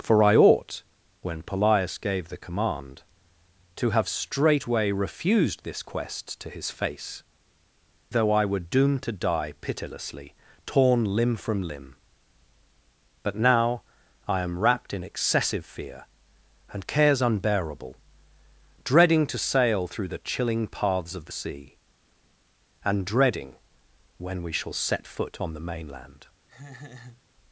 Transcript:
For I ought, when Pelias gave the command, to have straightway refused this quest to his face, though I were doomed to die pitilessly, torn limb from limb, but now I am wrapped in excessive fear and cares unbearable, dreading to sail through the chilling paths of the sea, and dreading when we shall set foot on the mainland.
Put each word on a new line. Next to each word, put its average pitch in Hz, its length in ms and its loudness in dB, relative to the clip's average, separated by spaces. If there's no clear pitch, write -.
For 107 220 6
I 104 120 8
ought, - 480 6
when 82 220 -6
Pelias 101 560 2
gave 95 300 -4
the - 80 -10
command, 80 640 -6
to 117 160 0
have 107 180 2
straightway 123 840 0
refused 107 720 0
this - 200 -10
quest - 560 -10
to - 100 -10
his 80 220 -10
face, - 520 -8
though 110 240 2
I 107 120 4
were 98 160 0
doomed 135 440 2
to - 80 -4
die 82 480 -2
pitilessly, - 760 -10
torn 127 380 4
limb 113 320 2
from 101 260 -2
limb, 71 320 -8
but 101 140 -4
now 120 480 2
I 95 140 0
am 87 180 -2
wrapped 120 340 0
in 90 120 -6
excessive - 600 -4
fear 67 420 -12
and 98 160 -8
cares 147 340 4
unbearable, 95 760 0
dreading 160 460 6
to 120 100 -6
sail 113 480 2
through 95 220 -6
the 87 120 -6
chilling 113 460 -2
paths 92 480 -2
of 87 120 -8
the 87 60 -14
sea, 71 460 -10
and 101 200 0
dreading 95 500 0
when 90 260 -6
we 82 100 -6
shall 80 200 -6
set - 320 -4
foot - 360 -8
on 82 120 -4
the 76 60 -10
mainland. 71 680 -10